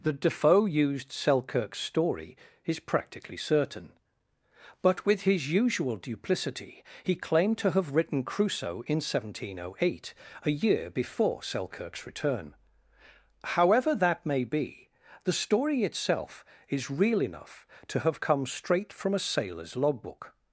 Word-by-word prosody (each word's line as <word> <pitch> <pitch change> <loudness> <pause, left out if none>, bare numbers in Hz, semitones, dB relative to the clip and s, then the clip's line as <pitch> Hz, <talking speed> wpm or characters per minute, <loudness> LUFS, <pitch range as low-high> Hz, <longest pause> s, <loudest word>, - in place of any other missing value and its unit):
That 155 -3 -1
Defoe 170 +5 +5
used 140 -7 0
Selkirk's 125 -7 0
story 160 - -1 0.3
is - - -2
practically - - -4
certain; 150 -3 0 0.9
but 185 0 +3
with 200 -1 +3
his 165 -7 +2
usual 195 - +2
duplicity 115 - -4 0.2
he 185 - +2
claimed 180 +6 +2
to 200 - +3
have 180 -7 +1
written 150 -3 +1
Crusoe 125 - -2
in 155 +1 +1
seventeen 110 -9 -4
oh 90 +2 -9
eight, 175 0 -1 0.3
a 150 - +2
year 225 - +2
before - - -1
Selkirk's - - -7
return. - - -3 0.9
However 215 - +5
that 175 - +2
may 135 -4 0
be, 150 +3 -4 0.4
the 180 - +2
story 260 +3 +2
itself 195 - -2 0.2
is 140 -2 -3
real 195 +11 +3
enough - - -7 0.2
to - - -1
have 160 -2 0
come 140 -4 +2
straight 185 +9 -1
from 195 0 -2
a 200 - +2
sailor's 85 - -3
logbook. 140 -2 -2
160 Hz, 135 wpm, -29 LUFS, 135-195 Hz, 0.9 s, Defoe